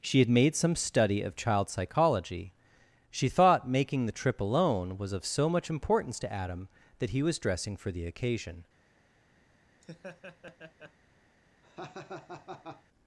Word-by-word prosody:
She - - +1
had 130 -3 +6
made 125 +6 +5
some 170 0 +2
study 105 -8 +2
of - - -7
child 100 -4 0
psychology, 95 - -1 0.6
she 130 - -1
thought 175 -4 +6
making 135 -1 0
the - - -4
trip 125 +3 -3
alone 100 - 0
was 100 0 -7
of 95 - -6
so 145 +1 +1
much 170 +1 -1
importance 160 - -1
to - - -7
Adam 95 -1 -8 0.3
that - - -3
he 135 +2 -2
was 165 0 0
dressing 95 +3 -3
for 100 - -8
the 85 -1 -9
occasion. 85 -3 -6
115 Hz, 130 wpm, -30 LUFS, 95-145 Hz, 0.6 s, had